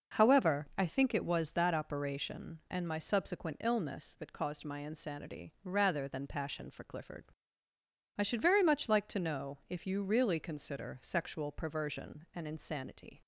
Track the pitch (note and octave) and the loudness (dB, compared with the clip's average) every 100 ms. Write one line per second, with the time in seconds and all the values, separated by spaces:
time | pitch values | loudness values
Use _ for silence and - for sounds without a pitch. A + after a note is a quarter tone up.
0 | _ - A3+ C#4 F3 C#3+ D3 - F3+ - | _ 6 8 8 6 0 -2 -2 0 4
1 | C4+ F#3+ E3 E3+ D#3 - F3 D#3+ - C#3+ | 4 2 2 0 2 2 2 2 0 -4
2 | C#3+ C#3 - - - D#3+ _ F3+ E3+ D#3 | -2 -4 -6 -6 -10 -12 _ -4 -2 -2
3 | - G3+ - F3+ E3+ - A#3 A#3+ D3+ - | 2 2 2 -4 -6 -2 0 2 0 -4
4 | - - D#3 - D3+ D3+ D3+ C#3+ D3 D#3 | -10 -10 -12 -4 -4 -4 -6 -6 -6 -6
5 | D3+ D3 D#3 - A#2 _ F#3 G3 G3+ D3 | -6 -6 -10 -10 -12 _ -4 2 2 2
6 | C#3 C3+ C#3 D3 C#3 - B2+ - - - | -2 -4 -4 -4 -4 -6 -10 -12 -10 -10
7 | - - - _ _ _ _ _ _ _ | -10 -14 -16 _ _ _ _ _ _ _
8 | _ - G#3 A3 D#4+ G4+ F4 D4 - G#3+ | _ -4 -2 2 4 6 6 4 4 2
9 | - G3 E3+ C#3+ C#3 C#3+ _ F3+ F#3+ G3 | 2 -2 0 -2 -4 -8 _ -6 -2 -2
10 | F#3+ A3+ B3 E3 - D3+ - C#3 A#2+ C3 | 2 4 4 2 -2 -4 -4 -4 -6 -8
11 | - F3+ - - D3 - D#3+ D#3 D3 - | -2 -2 -2 -4 -4 -4 -4 -2 -4 -4
12 | - C#3+ D#3+ F3+ D#3 D#3+ - D3 C3 - | -8 -12 -12 -8 -6 -4 -2 -4 -6 -12
13 | - - | -16 -18